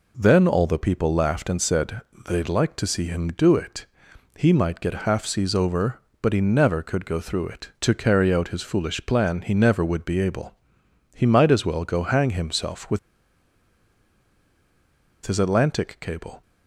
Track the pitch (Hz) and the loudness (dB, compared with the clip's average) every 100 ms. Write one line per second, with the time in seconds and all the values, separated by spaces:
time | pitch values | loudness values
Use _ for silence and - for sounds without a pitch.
0 | _ 127 104 170 180 90 82 80 - 90 | _ 2 6 6 6 2 2 0 0 0
1 | 80 82 78 78 - 87 - 82 76 107 | 0 0 0 -2 -4 -4 0 -2 -2 -8
2 | - - - 87 85 90 160 - 101 - | -16 -20 -6 -4 -2 -2 -2 -4 -6 -4
3 | 85 85 85 85 165 151 - - - _ | -4 -4 -6 2 4 2 -2 -16 -20 _
4 | - - _ - 160 170 85 85 87 87 | -20 -20 _ 0 2 4 2 -2 -6 -4
5 | - 107 - - 95 98 92 87 107 - | -2 -2 -2 -4 -2 0 0 0 -4 -6
6 | _ _ 113 101 98 123 139 82 - 95 | _ _ -2 0 2 2 2 0 -4 -8
7 | - 82 - 95 82 - - _ - 110 | -4 -8 -4 -6 -6 -10 -20 _ -2 0
8 | 113 98 95 90 87 87 - 107 80 - | 2 4 4 2 -2 -8 -4 -4 -4 -8
9 | - 123 95 87 90 101 117 101 82 85 | -2 0 0 -2 -2 2 4 2 -2 -2
10 | 85 87 95 80 - _ _ _ _ _ | -2 -2 -2 -4 -14 _ _ _ _ _
11 | _ - 123 113 151 123 87 80 85 87 | _ -2 4 6 6 4 2 -4 -2 -2
12 | 87 131 139 90 80 - 80 87 - 107 | 0 0 0 -2 -4 -6 -6 -10 -6 -6
13 | _ _ _ _ _ _ _ _ _ _ | _ _ _ _ _ _ _ _ _ _
14 | _ _ _ _ _ _ _ _ _ _ | _ _ _ _ _ _ _ _ _ _
15 | _ _ - 95 92 104 147 - - - | _ _ -6 -2 2 2 0 -2 -8 -10
16 | - 82 - - _ _ | -12 -12 -12 -20 _ _